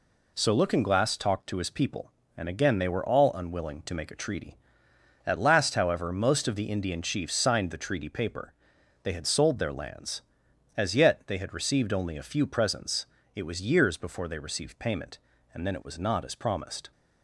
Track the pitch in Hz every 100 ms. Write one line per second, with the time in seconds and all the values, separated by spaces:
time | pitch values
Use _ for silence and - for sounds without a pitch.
0 | _ _ _ - - 107 196 175 98 95
1 | 110 - 104 95 - 92 87 - 139 -
2 | - _ _ - 85 95 143 101 90 90
3 | - 127 143 92 87 85 78 71 - 85
4 | 73 - - 92 - - _ _ _ _
5 | _ _ - 82 123 160 - 117 90 85
6 | 87 92 117 143 - 104 107 104 95 85
7 | - 107 80 - 131 117 90 80 - 92
8 | 76 - 113 - - _ _ _ _ _
9 | - 90 78 - 156 117 80 67 65 50
10 | - - _ _ _ _ _ - 98 107
11 | 156 - - 95 90 82 - 139 107 98
12 | 87 76 - 147 139 - 104 - - -
13 | - _ _ - 82 87 98 175 113 82
14 | 90 - 87 80 73 - 71 - 117 95
15 | - - _ _ _ - 90 87 - 78
16 | 101 101 - - 117 90 - - - _
17 | _ _